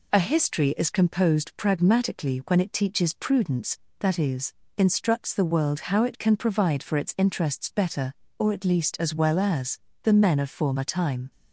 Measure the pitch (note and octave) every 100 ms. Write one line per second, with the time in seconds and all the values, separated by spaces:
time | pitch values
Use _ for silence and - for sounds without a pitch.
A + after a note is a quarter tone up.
0 | _ G3+ F3+ D#4+ - - C#3 - E3 -
1 | F3+ - F3+ D#3 - - G#3 F3+ F3 A#3
2 | - - C#3+ C3 - F3 F#3 - G3+ -
3 | E3+ - - C4+ F#3+ B2+ - - - _
4 | F#3+ F3 C#3+ C3 - _ - - F#3 -
5 | - A3+ - - E3+ F3 D3 D3 - G3+
6 | B3 A#3+ A3 G#3+ A#3 G3+ F3+ C#3+ - D3
7 | - - F#3+ - D#3+ - - - F3+ -
8 | C3 - - _ G#3+ G3 F#3 F3+ D#3+ -
9 | D#3+ D#3 D#3 E3 G3+ D3 B2+ - - _
10 | - G#3 G3+ C#3+ C#3+ - D3 C3+ C3+ F3+
11 | E3 B2+ C3 _ _